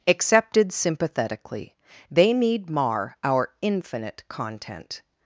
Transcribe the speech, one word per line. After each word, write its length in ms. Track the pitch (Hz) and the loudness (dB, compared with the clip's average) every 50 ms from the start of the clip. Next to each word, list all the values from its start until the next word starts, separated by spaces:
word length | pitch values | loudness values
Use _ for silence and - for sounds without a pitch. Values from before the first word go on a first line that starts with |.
| _ | _
Accepted 640 | 180 180 - - - 220 226 220 _ - 220 214 185 | 2 2 2 2 2 2 2 2 _ 2 2 2 2
sympathetically, 1040 | - - - 175 160 - 170 156 _ - 117 110 107 - _ - - 110 - - _ _ _ _ - - - _ | -2 -2 -2 -2 0 0 -4 -2 _ -4 -4 -4 -6 -10 _ -12 -12 -12 -12 -14 _ _ _ _ -20 -20 -20 _
they 240 | 143 165 180 220 240 | 4 4 6 6 4
need 360 | 254 240 226 226 226 190 165 | 2 2 2 0 -2 -4 -4
mar 480 | 156 147 135 117 110 104 98 120 - _ - | -2 0 0 0 0 0 -2 -4 -6 _ -2
our 300 | 139 135 131 - - _ _ | 2 2 2 0 -2 _ _
infinite 640 | - 208 202 190 165 - - 117 110 104 - - - | -2 -2 -2 -2 -4 -6 -8 -8 -8 -8 -10 -12 -18
content. 760 | _ - - 120 110 110 107 - - 104 82 - _ - - _ _ _ _ _ | _ -10 -8 -8 -8 -8 -12 -12 -14 -14 -14 -14 _ -16 -16 _ _ _ _ _